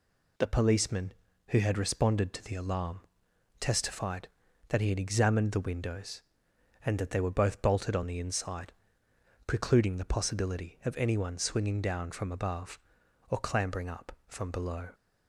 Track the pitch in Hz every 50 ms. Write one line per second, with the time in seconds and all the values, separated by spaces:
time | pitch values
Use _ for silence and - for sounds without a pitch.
0 | _ _ _ _ _ _ _ _ 123 104 - 123 113 110 110 107 - - - 92
1 | 92 98 - _ _ _ _ _ _ - - 117 101 104 98 101 98 - - -
2 | 113 110 110 104 98 92 - - - - 98 92 90 92 95 92 90 85 85 92
3 | - _ _ _ _ _ _ _ _ _ _ _ - - 110 - - - - -
4 | - 98 90 90 - - _ _ _ _ _ _ - _ - 107 107 104 98 92
5 | 95 98 101 117 110 107 110 110 107 107 104 101 90 92 87 87 87 90 85 95
6 | 95 - - - _ _ _ _ _ _ _ _ _ _ _ _ - 117 107 98
7 | 95 - - 98 92 90 92 - 104 101 - - - 104 98 98 - - 101 92
8 | 87 87 87 87 87 92 92 - - - 92 85 92 - _ _ _ _ _ _
9 | _ _ _ _ _ _ _ _ - - - - - - 131 120 110 98 92 90
10 | 92 - - 113 - - 120 95 95 92 90 87 87 85 - _ - 131 120 -
11 | 123 117 113 104 95 87 87 85 - - - 113 104 101 101 101 98 98 90 90
12 | 87 85 - - 104 90 87 90 - 95 87 85 90 - - - _ _ _ _
13 | _ _ _ _ _ - - - - - - 110 98 92 90 92 90 90 85 -
14 | - - - _ _ _ - - 101 90 87 92 90 87 85 85 90 90 - _
15 | _ _ _ _ _